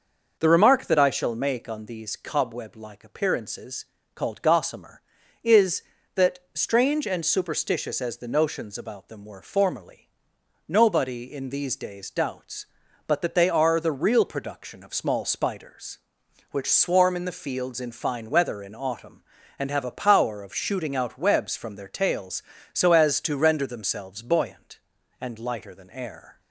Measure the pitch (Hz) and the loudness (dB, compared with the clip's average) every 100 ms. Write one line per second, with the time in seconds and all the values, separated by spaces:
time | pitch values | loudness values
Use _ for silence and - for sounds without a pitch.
0 | _ _ _ _ 160 170 220 269 - 151 | _ _ _ _ 4 8 8 6 4 4
1 | 143 - 127 117 139 123 - 110 107 113 | 4 2 -2 -2 -2 -4 -6 -10 -8 -10
2 | 107 - - 147 123 117 107 113 107 101 | -10 -12 -4 -2 -2 -4 -12 -14 -16 -16
3 | - - 196 143 107 - 113 - - _ | -20 -4 0 0 -4 -12 -12 -12 -14 _
4 | _ - 127 104 156 165 - 104 85 - | _ -4 -4 0 4 4 2 -10 -16 -20
5 | _ _ _ _ 233 220 185 - _ _ | _ _ _ _ 6 6 6 -2 _ _
6 | _ - 185 - _ - - 233 262 302 | _ 2 2 2 _ -8 0 2 2 0
7 | 214 180 - 196 175 151 - 180 - - | -2 -4 0 -2 -2 -4 -2 -2 -2 -4
8 | 123 113 120 143 156 - 107 107 110 101 | -4 -6 -2 2 2 -2 -10 -10 -10 -12
9 | _ 107 104 95 - 202 196 123 90 - | _ -16 -14 -16 -4 2 2 0 -14 -20
10 | _ _ _ _ _ _ - 185 226 165 | _ _ _ _ _ _ -2 4 4 4
11 | 127 123 123 139 131 143 139 - 110 98 | 0 -4 -8 -8 -6 -4 -4 -6 -8 -10
12 | - - 139 90 _ - - _ _ _ | -8 -2 -2 -4 _ -14 -14 _ _ _
13 | - 151 170 185 180 170 160 165 160 135 | -2 0 2 2 4 4 4 4 0 0
14 | 175 240 185 147 110 92 - 98 95 - | 4 4 2 -2 -6 -12 -16 -16 -10 -4
15 | 151 123 104 - 135 107 - - - - | 0 0 -2 -2 -2 -4 -16 -18 -18 -18
16 | _ _ _ _ _ 143 - - - 180 | _ _ _ _ _ -4 0 0 2 4
17 | 185 180 180 - 147 127 127 120 123 - | 4 2 -6 -6 -6 -4 -4 -6 -8 -4
18 | 135 120 110 151 156 104 98 110 135 117 | -4 -4 0 2 2 -4 -10 -6 -4 -4
19 | 95 - _ _ - _ 139 143 127 - | -10 -20 _ _ -20 _ -4 -2 -4 -2
20 | 202 196 123 104 98 - - 196 156 135 | 4 4 4 -2 -8 -8 -4 -2 -2 -2
21 | 123 - 180 160 104 - 113 101 98 - | -4 0 2 2 0 -8 -8 -10 -12 -2
22 | 190 123 95 - _ - - - 180 170 | -2 -2 -6 -12 _ -20 -12 0 4 6
23 | 151 131 - 143 160 156 131 120 104 110 | 6 2 -2 2 2 2 -4 -4 -6 -6
24 | 95 95 117 165 113 - _ - _ _ | -8 -14 0 0 0 -8 _ -20 _ _
25 | _ _ 127 110 117 117 107 92 92 131 | _ _ -10 -6 -6 -6 -8 -18 -16 -10
26 | 120 82 - - _ | -10 -10 -20 -20 _